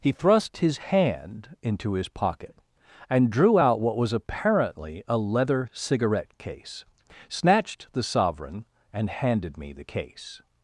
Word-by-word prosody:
He 140 - +2
thrust 205 +9 +3
his 160 -5 +1
hand 110 - -1
into 105 -2 -3
his 95 -1 -3
pocket, - - -5 0.5
and 125 -1 +4
drew 200 - +5
out 120 -9 +4
what 115 0 -1
was 120 -1 0
apparently 105 - -2
a 115 0 +1
leather 125 +4 0
cigarette 115 -6 -2
case, - - -13 0.4
snatched - - +2
the - - -3
sovereign, 105 +3 -2 0.3
and 105 -1 -3
handed 110 - -2
me 70 -1 -13
the 70 +1 -16
case. - - -10
115 Hz, 140 wpm, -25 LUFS, 105-140 Hz, 0.5 s, drew